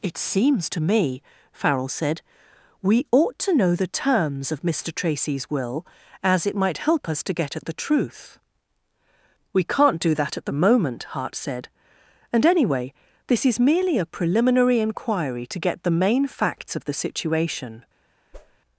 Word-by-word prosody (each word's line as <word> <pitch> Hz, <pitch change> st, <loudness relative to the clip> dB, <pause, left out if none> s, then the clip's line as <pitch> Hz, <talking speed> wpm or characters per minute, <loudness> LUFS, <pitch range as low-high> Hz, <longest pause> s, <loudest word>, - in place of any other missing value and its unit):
"It 190 Hz, -5 st, -5 dB
seems 210 Hz, -, +1 dB
to -, -, -4 dB
me," 155 Hz, -7 st, +1 dB, 0.3 s
Farrell 130 Hz, -2 st, 0 dB
said, 155 Hz, +3 st, -2 dB, 0.6 s
"we 220 Hz, +8 st, +3 dB
ought 300 Hz, -, +4 dB
to 385 Hz, -4 st, +1 dB
know 185 Hz, -10 st, +4 dB
the 185 Hz, 0 st, -3 dB
terms 155 Hz, -, 0 dB
of 155 Hz, -3 st, -5 dB
Mister 165 Hz, -1 st, -2 dB
Tracy's 145 Hz, -5 st, -2 dB
will 140 Hz, +3 st, -4 dB, 0.4 s
as 185 Hz, -3 st, +3 dB
it 205 Hz, -, -1 dB
might 190 Hz, -4 st, 0 dB
help 315 Hz, -, 0 dB
us 155 Hz, -1 st, -1 dB
to 190 Hz, -, -3 dB
get 160 Hz, -3 st, -3 dB
at -, -, -9 dB
the 165 Hz, -, -6 dB
truth." 300 Hz, -, -2 dB, 1.1 s
"We 185 Hz, -2 st, +2 dB
can't 280 Hz, -, +4 dB
do 165 Hz, -2 st, +2 dB
that 150 Hz, -1 st, -2 dB
at -, -, -8 dB
the 145 Hz, -, -3 dB
moment," 185 Hz, -, +3 dB
Hart 130 Hz, -1 st, -5 dB
said, 125 Hz, -3 st, -6 dB, 0.6 s
"and 235 Hz, +5 st, +4 dB
anyway, 140 Hz, -, +3 dB, 0.3 s
this 245 Hz, -1 st, +2 dB
is 245 Hz, -5 st, +3 dB
merely 320 Hz, +4 st, +3 dB
a 175 Hz, -, 0 dB
preliminary 240 Hz, +9 st, +3 dB
inquiry 185 Hz, -, -2 dB
to 180 Hz, +4 st, -6 dB
get 175 Hz, -1 st, -1 dB
the 175 Hz, 0 st, +1 dB
main 255 Hz, +8 st, +3 dB
facts -, -, -3 dB
of -, -, -6 dB
the -, -, -4 dB
situation." 160 Hz, -8 st, -3 dB
175 Hz, 165 wpm, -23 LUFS, 150-235 Hz, 1.1 s, ought